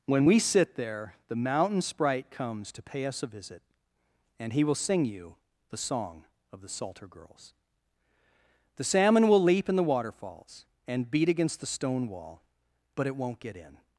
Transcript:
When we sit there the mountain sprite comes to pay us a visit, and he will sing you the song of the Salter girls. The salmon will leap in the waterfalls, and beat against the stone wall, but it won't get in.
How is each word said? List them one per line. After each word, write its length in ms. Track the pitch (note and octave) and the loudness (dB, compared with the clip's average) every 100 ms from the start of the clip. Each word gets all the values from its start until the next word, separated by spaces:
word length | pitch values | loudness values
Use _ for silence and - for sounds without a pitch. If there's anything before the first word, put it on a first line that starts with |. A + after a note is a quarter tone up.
When 200 | - C#3 | 2 4
we 160 | D3 A3 | 6 6
sit 360 | - G3 E3 - | 6 2 2 -2
there 400 | A#2 G#2+ G#2 - _ | -8 -8 -12 -16 _
the 80 | A#2 | -4
mountain 460 | B2+ C#3+ F#3+ G3 | 0 0 2 0
sprite 480 | E3+ - D3 C3 - | -2 -2 0 0 -6
comes 420 | - B2 G#2+ G2+ | -8 -6 -6 -10
to 100 | - | -16
pay 240 | - C#3 C3+ | -12 -6 -6
us 160 | B2+ | -6
a 40 | B2+ | -10
visit, 360 | G#2 F#2 F2 _ _ _ _ _ _ _ _ | -10 -16 -20 _ _ _ _ _ _ _ _
and 160 | A2+ | -4
he 100 | B2+ | 0
will 120 | D3+ C#3+ | 2 0
sing 300 | - F#3+ C3 | 0 0 0
you 300 | G2 E2+ - _ _ _ | -4 -16 -20 _ _ _
the 80 | A2 | -12
song 480 | - B2+ G2 D#2+ _ _ _ | -6 -6 -6 -12 _ _ _
of 100 | G2 | -20
the 60 | F#2+ | -16
Salter 400 | - G#2 - G2 | -10 -12 -12 -20
girls. 460 | F2+ D#2+ - - _ _ _ _ _ _ _ _ _ _ _ _ - | -20 -20 -20 -20 _ _ _ _ _ _ _ _ _ _ _ _ -10
The 80 | |
salmon 440 | C3+ F#3+ G3+ A3+ A3 | 0 4 6 6 6
will 140 | G3+ | 6
leap 260 | F3 F#3+ F#3+ | 6 2 2
in 80 | F#3 | 0
the 80 | |
waterfalls, 840 | E3 B2+ A2 - G2 E2+ - - _ _ - | 2 0 -4 -12 -16 -16 -20 -20 _ _ -6
and 220 | B2 A#2+ | -6 -2
beat 180 | D3+ E3 | 0 2
against 320 | E3+ D#3+ - | 2 -2 -4
the 60 | - | -10
stone 420 | - C3+ C3 A#2+ | -6 -4 -4 -4
wall, 340 | F#2 E2 E2 _ _ _ _ _ - | -8 -14 -18 _ _ _ _ _ -4
but 100 | C3+ | -4
it 100 | C3+ | -4
won't 240 | B2 A#2 | -8 -8
get 160 | A#2 F#2+ | -12 -14
in. 220 | D2+ C#2 _ | -20 -20 _